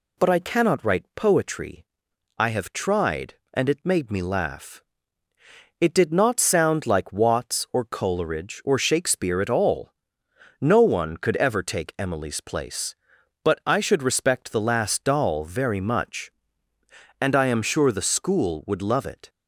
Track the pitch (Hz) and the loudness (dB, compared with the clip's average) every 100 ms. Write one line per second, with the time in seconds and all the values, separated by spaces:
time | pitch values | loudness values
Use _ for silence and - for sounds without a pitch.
0 | _ _ 180 175 - 233 233 147 110 92 | _ _ 2 2 0 0 2 2 0 0
1 | _ - 214 170 - - 76 - _ _ | _ -2 2 2 0 -8 -10 -12 _ _
2 | _ _ _ - 113 110 - - - 208 | _ _ _ -4 -2 -2 -6 -6 -2 0
3 | 143 73 67 _ _ - 131 143 175 185 | 0 -2 -8 _ _ -2 0 -2 0 -2
4 | 117 101 90 98 78 67 - - _ _ | 0 -4 -2 -2 -2 -6 -18 -20 _ _
5 | _ _ _ _ - - _ _ 170 190 | _ _ _ _ -20 -20 _ _ 2 4
6 | 170 170 226 240 - 180 160 156 117 98 | 4 4 2 2 2 4 4 2 2 0
7 | - 95 117 117 - - - 123 113 - | 0 2 4 2 0 -8 -2 -4 -4 -4
8 | 101 90 82 80 92 - - 135 - 160 | -2 -2 -4 -6 -8 -10 -2 0 2 0
9 | - - 90 90 101 131 190 73 - _ | 0 -2 0 0 0 2 0 -2 -8 _
10 | _ _ _ _ - _ 139 220 226 95 | _ _ _ _ -20 _ 0 4 4 2
11 | 80 85 - 101 131 104 87 90 76 - | -2 -4 -4 0 -2 -2 -6 -8 -8 -8
12 | 95 80 78 - - 85 65 - - - | -6 -6 -8 -10 -8 -8 -8 -8 -10 -12
13 | _ _ _ _ 156 151 - 175 - 180 | _ _ _ _ 0 0 0 -2 2 0
14 | 127 - 135 127 - 113 110 117 107 - | 0 0 0 0 -2 -2 0 0 0 -2
15 | - 147 113 76 78 92 135 98 98 117 | 0 0 0 -2 -4 -4 -2 -2 -2 -2
16 | - - - _ _ _ _ _ _ - | -4 -10 -14 _ _ _ _ _ _ -20
17 | - _ 135 135 131 117 110 160 143 95 | -20 _ 0 2 2 0 0 2 2 2
18 | - - - 190 95 78 - 95 98 131 | -2 -4 -2 0 0 -2 -4 -4 0 -2
19 | 80 - - _ | -4 -14 -20 _